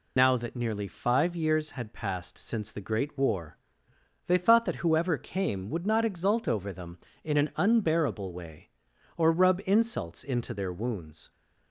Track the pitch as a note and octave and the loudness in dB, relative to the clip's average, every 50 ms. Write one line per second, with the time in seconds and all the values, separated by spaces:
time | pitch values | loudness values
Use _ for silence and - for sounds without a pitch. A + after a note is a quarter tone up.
0 | _ _ _ C3 C3 C3 B2+ A#2 A2+ A#2+ - A#2+ A#2+ A2+ G#2+ G2+ G2+ G2 - - | _ _ _ 4 4 4 4 2 -2 -4 -4 -2 -2 -2 -2 -2 -4 -6 -8 -4
1 | - B2 B2 C3+ D#3+ F3+ F3 F3 D#3+ D#3 D#3 D#3 D3+ - - C3 A#2+ G#2 - - | 0 2 2 4 2 0 -2 -2 0 2 2 2 0 -4 -6 -8 -8 -8 -8 -6
2 | - G2+ F#2 F2+ F2 - - - - - - A2 G#2 - - A2 F#2 - A2 A2 | -4 -4 -4 -4 -6 -8 -10 -8 -6 -4 -2 -2 -4 -4 -6 -8 -4 -2 0 0
3 | C#3 C#3+ - - C#3 B2 G#2 F2+ E2 - - _ _ _ _ _ _ _ _ _ | 0 -2 -2 0 2 2 2 0 -4 -8 -14 _ _ _ _ _ _ _ _ _
4 | _ _ _ _ _ - F3+ F3+ F3+ - A3+ A#3 A#3 - C#3+ B2 - E3+ D#3+ D#3 | _ _ _ _ _ 0 0 2 4 4 4 4 4 -2 -4 -2 0 2 2 2
5 | E3+ F3+ D#3+ C3 - - - F#3+ G3 C#3+ G2+ F#2+ F#2 G#2 C#3 E3+ F3 G#3 A3 A3+ | 2 0 -2 -2 -4 -6 -4 -2 0 0 -2 -2 -4 -4 -4 -4 -2 0 0 2
6 | A3+ A3+ F#3 E3+ E3 G3 G#3+ A#3 A#3 D#3 A#2+ G2+ F2+ G2+ F2 F#2 F2 E2+ F2 - | 0 0 -2 0 0 0 0 0 0 0 -2 0 -2 -4 -6 -6 -8 -8 -10 -12
7 | - - _ _ _ D#3+ C#3+ D3 C#3+ D3 - - E3+ G#3+ A#3 A3+ F3 E3 D#3+ E3+ | -16 -20 _ _ _ 0 2 2 2 2 0 0 2 4 4 4 4 2 2 2
8 | D#3+ A#2+ G2 - G2 F#2 E2+ F2+ E2+ E2 D#2 - - _ _ _ _ _ _ _ | 0 0 -2 -4 -6 -6 -6 -6 -8 -8 -12 -16 -20 _ _ _ _ _ _ _
9 | _ _ _ - E3 E3 E3 E3 F#3 F#3 F#3 F3 - - G3 A3+ A3+ - - A#2+ | _ _ _ 2 2 4 6 6 4 4 4 2 2 2 4 4 4 2 -2 -4
10 | F2 E2+ - - - C3+ B2+ A#2+ - - A2+ G2 G2 F#2 F2+ F2 A2+ B2 A#2 F#2 | -4 -4 -8 -8 -4 0 -2 -2 0 -2 -4 -2 -2 -2 -2 -2 -2 -2 -2 -4
11 | D#2+ D#2 D#2 - - - _ _ _ _ _ _ _ _ | -6 -10 -12 -14 -16 -16 _ _ _ _ _ _ _ _